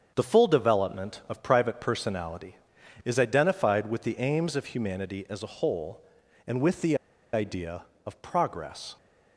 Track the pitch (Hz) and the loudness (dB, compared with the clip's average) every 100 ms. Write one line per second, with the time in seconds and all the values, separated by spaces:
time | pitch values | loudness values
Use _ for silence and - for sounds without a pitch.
0 | _ - 123 220 233 147 110 104 95 98 | _ -4 4 6 6 4 6 4 2 -4
1 | 101 - - 113 - 127 120 - - 113 | -10 -10 -12 -12 4 4 4 -2 -2 -2
2 | 113 95 82 87 92 - _ _ - - | -2 -4 -6 -10 -14 -18 _ _ -20 -10
3 | 120 123 117 139 165 185 110 101 107 117 | -2 2 4 4 2 2 2 2 0 -4
4 | 123 - 127 156 170 143 - 127 107 92 | -4 -2 0 0 0 -4 -4 -4 -4 -4
5 | 95 98 95 104 104 - 160 92 80 - | -6 -8 -8 -10 -10 -2 -2 -2 -6 -12
6 | - _ _ _ - 123 156 - 170 147 | -20 _ _ _ -6 0 0 0 0 0
7 | _ _ _ 113 104 92 85 87 - _ | _ _ _ -2 -2 -6 -6 -10 -14 _
8 | - - - 180 156 - 76 - - - | -16 -14 -4 0 0 -2 -10 -12 -16 -16
9 | _ _ _ | _ _ _